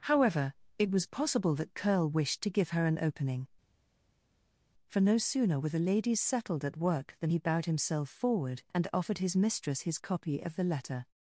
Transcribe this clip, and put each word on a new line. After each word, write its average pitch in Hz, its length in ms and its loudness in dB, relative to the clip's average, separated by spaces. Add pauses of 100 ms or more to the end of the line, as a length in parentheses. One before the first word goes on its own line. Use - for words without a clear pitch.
However, 175 540 2 (240)
it 208 100 2
was 190 160 2
possible 226 500 0
that 156 200 -6
Curll 190 360 2
wished 151 300 0
to - 80 -2
give 185 220 0
her 165 140 2
an 160 140 2
opening, 131 480 -2 (1400)
for - 120 -2
no 208 180 6
sooner 214 420 0
were 151 100 -2
the 160 100 -2
ladies 208 420 0
settled 180 420 -2
at 143 140 -4
work 160 420 -2
than 160 120 0
he 170 100 2
bowed 165 260 0
himself 151 440 -2
forward 151 540 -2 (100)
and 175 180 2
offered 185 280 -2
his 185 160 -2
mistress 185 460 0
his 165 160 -4
copy 165 440 -4
of 160 160 -6
the 185 60 -2
letter. 135 420 -4 (280)